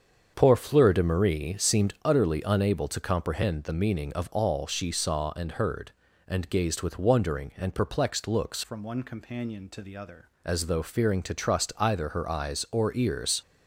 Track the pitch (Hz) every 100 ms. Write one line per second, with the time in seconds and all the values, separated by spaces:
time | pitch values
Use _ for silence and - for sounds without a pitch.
0 | _ _ _ - 139 120 - 147 117 90
1 | 85 82 104 78 73 98 - 113 101 -
2 | 156 147 92 78 - 98 98 85 76 -
3 | - 90 85 80 87 80 73 82 107 87
4 | 71 87 90 104 107 71 82 - 87 -
5 | - 78 76 - 82 - 104 - - _
6 | _ _ - 92 87 95 85 - 87 -
7 | 98 127 87 71 69 - 92 - 110 -
8 | 135 - - 110 - - - 110 107 123
9 | 123 113 - 120 120 104 95 - 98 98
10 | 98 85 - _ - 87 80 82 80 -
11 | 113 95 - 104 - 92 - - 110 98
12 | 78 - 80 80 73 73 - 117 107 -
13 | 117 67 58 - _ _